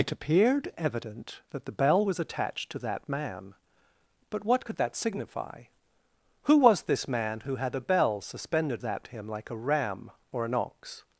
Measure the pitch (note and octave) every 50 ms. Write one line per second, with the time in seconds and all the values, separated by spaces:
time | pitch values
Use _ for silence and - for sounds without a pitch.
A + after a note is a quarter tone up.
0 | - - - - - - D3+ F3+ G#3 B3 C4+ C#4+ - - - - E3 D3 G#2+ A#2
1 | - A2 G#2 A#2+ A#2 - - - _ _ - C#3+ _ - G#2+ - C#3 C#3+ E3 G3+
2 | G#3+ G3+ F3 - E3 - - - A#2 - - - - _ - - A#2+ A2+ G#2 -
3 | _ - C#3 D3 D3+ A#2 F#2 F#2 G2 G2 - _ _ _ _ _ _ _ _ _
4 | _ _ _ _ _ _ - G#3 G3+ G#3 B3 B3+ - - F3 - C3 A#2+ - -
5 | - A3+ - - A#2 - - - - - - - A#2+ _ _ _ _ _ _ _
6 | _ _ _ _ _ _ _ _ _ - D#4 D4 C#4 A#3+ G#3 - - - D3 -
7 | - - B2+ A#2 A2 G#2+ A2 A2+ - C#3 C3+ A2+ C3 B2+ C3+ C3 A2+ - F#3 F#3
8 | D#3 A#2 G#2+ G2+ - - - - - - - D#3+ D#3+ D3 B2 G2+ B2 A2+ G#2 -
9 | _ - - A2+ G#2 G#2+ A2 G#2+ - - B2 A2 A#2 C3+ D3+ D3+ B2+ G#2+ F#2+ G#2
10 | - F#2+ - _ _ _ - A#2+ A#2 A2+ B2 A#2+ G2 - _ _ - - - -
11 | _ _ _